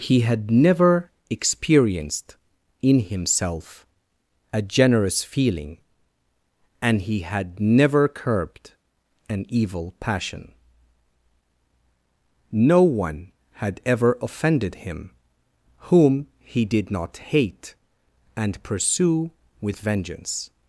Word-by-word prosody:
He 130 -2 +3
had 115 -2 -1
never 175 +7 +5 0.2
experienced 105 - +1 0.5
in 135 0 +5
himself 90 -5 -3 0.7
a 110 -1 -2
generous 110 -2 +3
feeling, 85 - -3 1.0
and 115 -4 +1
he 105 +2 -3
had 95 +1 -7
never 140 +7 +5
curbed 110 - -5 0.6
an 100 -3 -5
evil 95 -7 -3
passion. - - -6 2.0
No 135 +11 +5
one 95 - 0 0.3
had 100 -3 -6
ever 120 -1 +2
offended 150 - -1
him, - - -13 0.6
whom 140 - +4
he 125 -2 -2
did 110 0 -2
not 90 -5 -7
hate, 135 - -2 0.6
and 100 -3 -5
pursue 160 - 0 0.3
with 100 -1 -6
vengeance. 100 -5 -5
110 Hz, 95 wpm, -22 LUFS, 95-135 Hz, 2.0 s, never